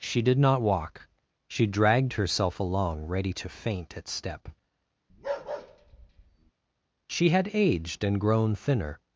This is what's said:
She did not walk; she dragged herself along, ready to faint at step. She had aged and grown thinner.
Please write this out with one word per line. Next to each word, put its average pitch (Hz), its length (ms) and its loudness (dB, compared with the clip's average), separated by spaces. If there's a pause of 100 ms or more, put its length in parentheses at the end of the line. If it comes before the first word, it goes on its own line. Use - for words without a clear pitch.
She 120 200 0
did 127 160 4
not 135 240 4
walk; 90 440 -2 (400)
she 117 200 0
dragged 107 460 4
herself 92 460 -2
along, 90 460 -2
ready 90 280 -2
to - 140 -10
faint - 480 -8
at - 120 -14
step. - 400 -10 (2500)
She - 220 0
had 185 240 2
aged 110 500 0
and 101 160 2
grown 110 360 2
thinner. 92 440 -2 (160)